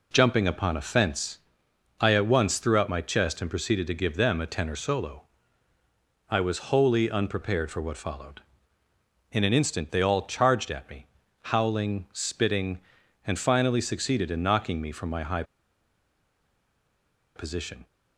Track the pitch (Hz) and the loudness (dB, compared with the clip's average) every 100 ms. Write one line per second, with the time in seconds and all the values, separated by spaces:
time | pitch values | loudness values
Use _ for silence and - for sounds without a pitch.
0 | _ - 127 113 95 82 95 78 - 123 | _ 4 6 6 2 0 -2 -2 0 2
1 | 95 78 - - _ _ _ _ _ _ | 2 0 -8 -10 _ _ _ _ _ _
2 | 110 104 104 131 101 - 117 107 98 87 | 4 4 4 4 4 0 2 2 2 -2
3 | 82 113 90 - 85 92 - 101 87 87 | -2 0 0 -2 -6 -6 0 0 0 -2
4 | 90 80 120 85 80 - 80 78 - 143 | -2 0 0 0 -4 -4 -4 -4 -4 -4
5 | 78 71 _ _ _ _ _ _ _ _ | -4 -12 _ _ _ _ _ _ _ _
6 | _ _ _ 101 90 87 - 135 135 117 | _ _ _ 0 0 -2 0 4 4 4
7 | 113 107 101 98 - 92 80 87 80 76 | 2 0 -2 -4 -2 -2 -2 -4 -6 -6
8 | 82 69 69 71 _ _ _ _ _ _ | -8 -10 -14 -20 _ _ _ _ _ _
9 | _ _ _ 110 101 127 147 90 76 92 | _ _ _ 0 2 2 0 -4 -2 0
10 | 95 98 - - 127 120 - 69 - 67 | 2 2 -2 2 2 2 -2 -10 -10 -18
11 | - _ _ _ - 113 113 107 104 101 | -18 _ _ _ -2 0 2 0 -2 -4
12 | 87 - - - 110 101 95 90 _ _ | -8 -8 -8 0 0 2 -2 -6 _ _
13 | _ _ - 92 - 127 127 123 - 98 | _ _ -4 -2 2 4 4 0 -2 -4
14 | - 127 85 82 92 107 - 82 78 78 | -2 -2 0 0 2 2 0 -4 -6 -8
15 | 85 82 78 87 80 _ _ _ _ _ | -6 -6 -4 -4 -6 _ _ _ _ _
16 | _ _ _ _ _ _ _ _ _ _ | _ _ _ _ _ _ _ _ _ _
17 | _ _ _ - 85 87 - - - _ | _ _ _ -12 -6 -6 -8 -12 -18 _
18 | _ | _